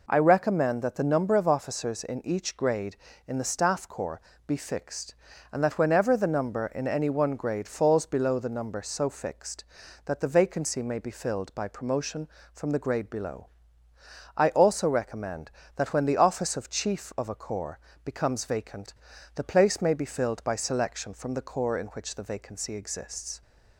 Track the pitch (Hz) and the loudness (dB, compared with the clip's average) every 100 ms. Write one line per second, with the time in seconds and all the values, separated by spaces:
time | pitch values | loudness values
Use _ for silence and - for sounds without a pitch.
0 | - 147 156 185 - 180 131 120 123 - | 2 4 8 6 4 2 2 0 -4 0
1 | 143 156 190 214 175 143 - - 120 110 | 2 2 4 4 4 2 0 -6 -4 -6
2 | - 127 - 180 - - 131 110 101 - | -6 -6 -2 -4 -4 -2 0 0 -4 -10
3 | - - - 131 123 - 175 185 - - | -20 -20 -6 -4 -4 2 2 2 -6 -6
4 | 90 80 - _ - 143 - 104 - - | -6 -6 -14 _ -6 -6 -2 -6 -6 -12
5 | - - - - - 139 151 - 156 165 | -12 -16 -20 -20 -10 0 0 2 4 4
6 | 208 247 185 151 127 110 110 - 131 139 | 4 2 2 0 0 -2 -4 -2 -2 0
7 | 147 143 147 135 120 107 101 - 151 160 | 0 2 0 0 -2 -2 -4 2 4 4
8 | - 139 131 127 120 117 113 101 - - | 2 0 0 0 -2 -6 -6 -8 -8 -4
9 | 143 - 92 - - - - - - - | -4 -2 -10 -8 -14 -14 -18 -20 -20 -14
10 | - 143 143 165 185 175 151 131 120 117 | -6 -4 4 4 4 -2 -4 -4 -4 -6
11 | 98 - 127 101 95 - 104 - 123 139 | -8 -6 -4 -2 -4 -6 -8 -6 -2 -2
12 | 143 156 156 - - - 147 147 131 120 | -2 -8 -10 -16 -20 -8 -4 -2 0 -2
13 | 107 110 95 65 - _ _ _ _ _ | -2 -6 -6 -10 -18 _ _ _ _ _
14 | - - - - 151 - 196 - 165 127 | -20 -20 -10 2 4 8 6 6 2 2
15 | 104 110 101 82 78 - - - 139 151 | 0 -8 -6 -8 -10 -18 -18 -4 0 2
16 | 143 139 180 - 175 - - - 208 196 | 2 6 4 4 -4 -4 -6 -4 -2 -4
17 | - - 110 104 - 104 76 80 - - | -6 -6 -6 -8 -6 -6 -6 -10 -20 -14
18 | - - 143 127 - 113 - 101 101 - | -12 -2 -2 -2 -2 -4 -4 -14 -14 -20
19 | - - - - - 185 202 - 170 151 | -20 -20 -10 -8 2 6 6 4 0 0
20 | 143 - 123 113 - 113 - 127 113 - | -2 -2 -2 0 -2 -2 -2 0 -2 -4
21 | 107 95 123 127 - 139 120 107 95 - | -12 -10 -6 -6 -6 -4 -2 -2 -4 -10
22 | - - 101 101 - 101 - 107 101 90 | -10 -10 -8 -8 -10 -10 -8 -8 -8 -12
23 | - - - - _ _ _ | -10 -12 -12 -14 _ _ _